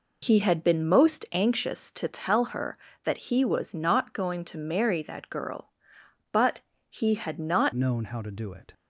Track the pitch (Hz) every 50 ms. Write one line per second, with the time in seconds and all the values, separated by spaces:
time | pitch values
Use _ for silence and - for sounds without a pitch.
0 | _ _ _ _ - - 220 208 190 208 170 160 - 175 170 160 160 160 175 220
1 | 311 320 - - - - - 175 196 233 233 - - - - - - - _ -
2 | - 160 - - - - 202 240 247 - - - - - - _ - - - _
3 | _ - - - - - 240 254 269 220 160 - - - - 160 156 165 190 247
4 | 254 - _ - 190 180 180 175 175 - - 160 151 156 160 190 240 233 185 160
5 | 151 - - - - _ - 147 - - - - - _ _ _ _ _ - -
6 | - _ _ _ _ _ - 208 247 247 - - _ _ _ _ _ _ - -
7 | 226 220 214 - - 165 156 165 156 156 170 202 262 - - 123 131 131 123 117
8 | 113 - 123 117 104 107 101 98 113 101 92 - - - - _ _